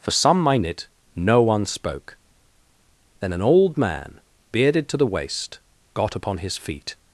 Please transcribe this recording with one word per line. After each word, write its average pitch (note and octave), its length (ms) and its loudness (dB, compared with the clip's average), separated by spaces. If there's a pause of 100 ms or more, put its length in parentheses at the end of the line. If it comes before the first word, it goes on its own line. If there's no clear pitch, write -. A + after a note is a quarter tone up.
For - 100 -4
some F3 320 4
minute A#2+ 440 0 (260)
no A2 280 4
one G#2+ 240 2
spoke. - 500 -10 (1040)
Then F#2 120 -4
an F2 100 -4
old E3+ 340 4
man, E2+ 440 -4 (320)
bearded C#3+ 360 2
to C#3+ 100 -4
the C#3+ 80 4
waist, - 540 -6 (340)
got - 220 -4
upon F#2 220 -6
his F2+ 180 -8
feet. - 400 -12 (180)